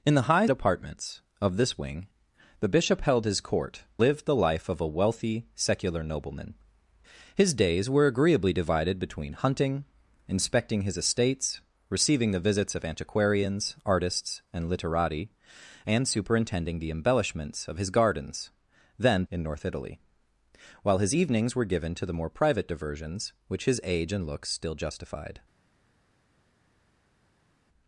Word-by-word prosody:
In 150 0 +5
the 135 -5 +5
high - - +6
apartments - - -1 0.2
of 100 -2 +1
this 125 0 +2
wing 70 +6 -9 0.5
the - - +1
Bishop 170 +4 +4
held 120 -3 +3
his 100 -4 +1
court - - -4 0.2
lived 150 +1 +4
the 150 -3 +3
life 80 0 +1
of - - -3
a 80 -2 -2
wealthy 110 +4 0
secular 100 -7 0
nobleman. 80 -2 -8 0.8
His 195 -4 +5
days 95 -2 +2
were 145 +2 +6
agreeably 135 - +4
divided 90 +1 0
between 75 -4 -7
hunting, 135 - 0 0.4
inspecting 105 +3 +1
his 95 -3 -3
estates, 125 +9 +1 0.3
receiving 115 +2 +3
the 95 +1 -2
visits 105 -1 +2
of 90 - -6
antiquarians, 100 - 0
artists 90 -2 0
and 85 -1 -5
literati, 85 -3 -1 0.6
and 115 +5 +2
superintending 95 -6 0
the 80 0 -5
embellishments 85 -4 -1
of - - -9
his 100 -2 -3
gardens, 95 -11 +1 0.5
then 90 0 +4
in 85 -1 -5
North 75 -2 -7
Italy; - - -7 0.8
while 100 -2 +3
his 105 +5 +2
evenings 125 -8 +2
were 120 -6 0
given 85 -1 -1
to 85 - -6
the 85 -3 -5
more 80 -1 -4
private 155 -1 +1
diversions 80 +4 -7 0.2
which 95 -1 -5
his 130 -4 +2
age 85 0 -2
and 100 -4 -2
looks 75 -1 -7
still 80 -2 -4
justified. - - -9
100 Hz, 140 wpm, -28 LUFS, 85-120 Hz, 0.8 s, high